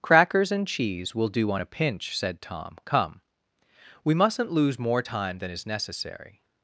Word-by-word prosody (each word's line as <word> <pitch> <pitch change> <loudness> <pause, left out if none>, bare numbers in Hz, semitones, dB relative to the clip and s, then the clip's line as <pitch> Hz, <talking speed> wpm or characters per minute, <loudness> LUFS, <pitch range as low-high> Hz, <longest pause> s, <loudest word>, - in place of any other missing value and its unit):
"Crackers 180 +4 +7
and 200 -1 0
cheese 100 - -3
will 115 0 +1
do 110 0 0
on 100 -2 -1
a 90 - -4
pinch," 150 - -2
said - - -3
Tom. - - -11
"Come, - - +1 0.9
we 155 0 +4
mustn't 220 +3 +3
lose 145 -5 +2
more 120 +1 +1
time 100 -6 -5
than 90 -1 -7
is 85 - -8
necessary." 105 -1 -6
120 Hz, 170 wpm, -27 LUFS, 100-165 Hz, 0.9 s, Crackers